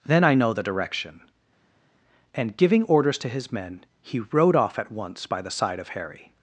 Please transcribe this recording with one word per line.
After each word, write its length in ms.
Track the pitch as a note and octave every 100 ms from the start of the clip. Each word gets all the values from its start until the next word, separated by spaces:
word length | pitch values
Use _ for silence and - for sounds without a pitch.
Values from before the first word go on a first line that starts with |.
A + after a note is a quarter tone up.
"Then 200 | - D#3+
I 100 | E3+
know 180 | C3+ A#2
the 120 | G#2+
direction;" 580 | G2+ F#2+ F2 - E2 D#2+ _ _ _ _ _ _ _ _ _ _ _
and, 220 | - A2+ -
giving 260 | F3+ A3+
orders 340 | A3 D3+ C#3+ C3+
to 100 | B2
his 240 | C3 B2
men, 320 | A2 F2+ F2+ _ _
he 180 | - B2
rode 380 | G#2+ D3+ F3 E3
off 220 | G#2+ -
at 120 | G#2+
once 340 | G#2+ F#2 -
by 200 | - F#2
the 80 | F#2
side 260 | - G#2 F#2
of 120 | F2
Harry. 420 | G2 D#2+ D2+ - _